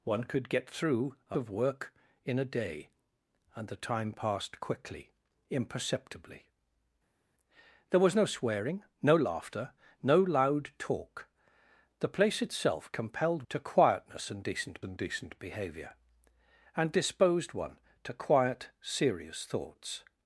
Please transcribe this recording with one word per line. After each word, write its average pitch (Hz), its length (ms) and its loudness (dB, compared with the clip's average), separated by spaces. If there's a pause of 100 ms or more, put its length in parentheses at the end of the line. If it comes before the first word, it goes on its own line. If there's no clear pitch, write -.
One 110 200 0
could 127 260 -2
get 127 200 0
through 135 460 0 (140)
a - 80 -2
of 120 160 -2
work 127 420 -2 (320)
in 127 140 0
a 139 60 0
day, 101 460 -6 (680)
and 110 100 -8
the 101 100 -8
time 110 360 -4
passed - 480 -4
quickly, - 500 -8 (400)
imperceptibly. - 960 -6 (1400)
There 185 100 6
was 185 140 6
no 214 100 6
swearing, 123 580 -2 (200)
no 143 120 8
laughter, 110 580 -2 (300)
no 143 180 6
loud 147 580 2
talk. - 500 -8 (720)
The - 100 -2
place 196 320 2
itself - 520 -2
compelled 160 560 -2
to 147 100 -4
quietness - 720 4
and 101 140 -8
decent - 380 -6
and 95 140 -10
decent - 420 -6
behaviour, 87 560 -8 (800)
and 160 160 0
disposed 175 600 4
one 82 280 -8 (240)
to 120 80 -8
quiet, 127 560 2 (120)
serious 85 640 -2
thoughts. - 600 -8 (200)